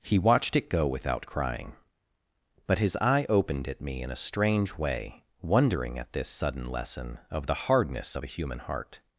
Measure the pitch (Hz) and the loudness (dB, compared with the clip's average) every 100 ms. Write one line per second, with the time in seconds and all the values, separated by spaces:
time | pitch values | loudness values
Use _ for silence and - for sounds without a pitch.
0 | - 101 101 123 - 147 - 85 73 65 | 2 4 6 4 4 0 2 2 2 0
1 | 71 60 - - 65 60 - - _ _ | -2 -4 -4 -4 -2 -4 -10 -16 _ _
2 | _ _ _ _ _ _ - 95 104 - | _ _ _ _ _ _ 0 2 2 2
3 | 113 143 143 101 90 71 65 67 69 65 | 2 2 4 2 4 -2 -4 -6 -6 -6
4 | 64 64 - - 107 107 98 - 76 60 | -6 -4 -2 2 2 4 0 -2 -2 -2
5 | 52 - _ _ 82 107 139 82 60 62 | -6 -14 _ _ 2 4 4 2 -2 -6
6 | 62 71 65 - 76 65 62 62 64 - | -6 -4 0 0 0 -2 -6 -4 -2 -4
7 | 60 57 _ 78 71 73 - 131 80 62 | -4 -10 _ -6 -2 -4 2 2 2 -2
8 | - - - - 76 60 - 67 - - | -4 -4 -6 -6 -6 -6 -6 -8 -8 -18
9 | _ | _